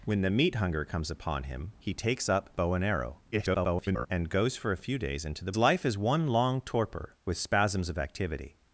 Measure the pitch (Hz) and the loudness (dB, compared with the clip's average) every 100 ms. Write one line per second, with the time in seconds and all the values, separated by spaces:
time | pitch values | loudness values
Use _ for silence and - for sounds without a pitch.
0 | - 104 95 107 175 113 92 78 73 85 | 0 2 4 4 4 2 0 0 -2 -4
1 | 78 78 - 71 65 64 82 - - 90 | -4 -6 -4 -4 -4 -8 -8 -8 -6 -2
2 | 113 127 - 95 - - 85 90 98 85 | -2 0 2 0 0 -2 0 2 2 0
3 | 60 67 - 107 95 95 90 87 - 95 | -2 -8 -4 -2 0 2 2 0 0 -2
4 | - 90 82 95 117 - 113 92 - 131 | 0 -2 0 2 0 -2 -4 -4 -4 -4
5 | 71 71 78 76 90 101 120 175 139 101 | -4 -4 -4 -6 -4 2 4 4 0 0
6 | 107 151 156 117 127 131 - 120 107 - | 0 2 2 2 2 0 0 -2 0 -4
7 | - _ - 85 - 101 104 95 87 80 | -12 _ -4 -4 0 2 4 2 -2 -2
8 | 69 - 92 73 67 _ _ | -6 -4 -4 -4 -8 _ _